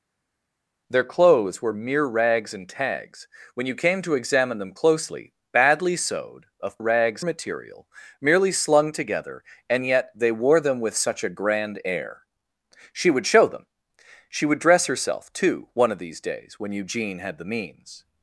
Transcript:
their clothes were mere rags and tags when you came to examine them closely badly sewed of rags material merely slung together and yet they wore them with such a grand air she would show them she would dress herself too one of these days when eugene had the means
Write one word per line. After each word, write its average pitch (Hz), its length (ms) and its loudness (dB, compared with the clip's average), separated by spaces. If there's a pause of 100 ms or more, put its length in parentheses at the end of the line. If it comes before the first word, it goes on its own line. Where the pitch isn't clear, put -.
(880)
their 123 140 2
clothes 123 580 4
were 110 120 -2
mere 131 320 -2
rags 113 480 0
and 92 160 -14
tags 95 560 -8 (300)
when 127 100 -6
you 131 80 -6
came 185 280 0
to 175 120 -2
examine 123 460 0
them 98 140 -10
closely 156 640 -2 (200)
badly 156 420 4
sewed 64 520 -8 (140)
of 101 200 -10
rags 113 480 0
material 76 640 -8 (340)
merely 180 300 4
slung 151 400 4
together 87 520 -6 (240)
and 127 200 0
yet 127 280 0
they 117 160 2
wore 127 280 4
them 139 200 0
with 110 160 -4
such - 280 -2
a 104 60 -4
grand 104 540 -4
air 71 380 -6 (720)
she - 160 2
would 151 160 2
show 214 220 6
them - 180 -12 (640)
she - 160 -4
would 147 140 0
dress 175 260 4
herself - 480 -6
too 127 400 -2
one 120 180 2
of 101 60 -6
these 85 240 -12
days 64 380 -10
when 101 140 -8
eugene 101 440 -6
had 90 220 -10
the 85 60 -14
means 101 580 -10 (180)